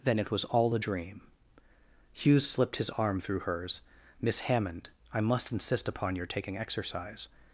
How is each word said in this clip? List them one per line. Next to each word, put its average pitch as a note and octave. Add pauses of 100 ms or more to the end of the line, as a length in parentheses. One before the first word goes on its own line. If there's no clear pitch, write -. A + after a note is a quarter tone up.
"Then A2+
it G2+
was G#2
all A#2
a A2+
dream." G2 (880)
Hughes C#3+
slipped -
his A2
arm G2+
through F#2+
hers. F2 (400)
"Miss A2+
Hammond, F#2+ (240)
I A2+
must A#2+
insist A#2
upon F#2+
your F2+
taking G2
exercise. F#2+ (240)